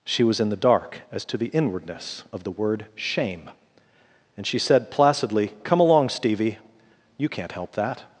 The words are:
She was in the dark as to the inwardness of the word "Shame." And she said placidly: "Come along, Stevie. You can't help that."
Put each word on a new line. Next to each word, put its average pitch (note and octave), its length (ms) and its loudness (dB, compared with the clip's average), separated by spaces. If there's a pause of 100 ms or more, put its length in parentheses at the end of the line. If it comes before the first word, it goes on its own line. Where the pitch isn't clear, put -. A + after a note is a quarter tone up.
She - 200 0
was A2+ 160 2
in G#2+ 100 0
the G#2 60 -2
dark A2 460 2 (100)
as G#2 140 -8
to - 120 -6
the A2+ 100 -4
inwardness F#2 760 -4 (100)
of F#2+ 100 -12
the F#2+ 80 -6
word G#2+ 440 -4
"Shame." F#2 540 -6 (840)
And G2+ 120 -12
she B2 120 -2
said B2+ 320 4
placidly: G#2+ 640 2 (100)
"Come F3 160 2
along, D#3+ 300 6
Stevie. A2 480 -2 (600)
You D3 120 -4
can't F2 220 -8
help F2+ 220 -10
that." A#2 300 -4 (160)